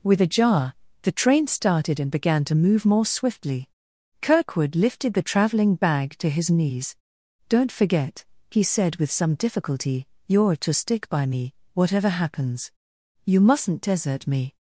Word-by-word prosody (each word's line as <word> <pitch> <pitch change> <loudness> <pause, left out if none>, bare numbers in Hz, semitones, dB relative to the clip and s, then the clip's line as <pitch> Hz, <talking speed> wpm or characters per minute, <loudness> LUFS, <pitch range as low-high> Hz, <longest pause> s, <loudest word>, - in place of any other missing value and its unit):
With 200 -1 +4
a 185 - +5
jar 170 - +2 0.3
the 190 - +1
train 285 +8 +3
started 165 - 0
and 140 -1 -3
began 155 0 0
to 155 - -1
move 200 +7 +3
more 210 +2 +4
swiftly. 145 - -3 0.5
Kirkwood 265 - +1
lifted 235 +5 0
the 190 -3 0
traveling 210 0 +2
bag 150 -5 -1
to 165 - -1
his 170 +3 -1
knees. 145 -6 -1 0.5
"Don't 245 +1 +2
forget," 170 -8 -1 0.2
he 215 - +2
said 185 -3 +1
with 150 -5 -2
some 165 -1 +1
difficulty, 140 - -4 0.2
"you're 200 -3 +3
to 155 +2 -2
stick 225 +9 -1
by 145 -5 -1
me, 130 0 -5 0.2
whatever 200 +3 +1
happens. 145 -8 -4 0.5
You 190 0 +4
mustn't 215 - +3
desert 155 -9 -3
me." 135 -1 -3
175 Hz, 155 wpm, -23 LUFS, 145-210 Hz, 0.5 s, a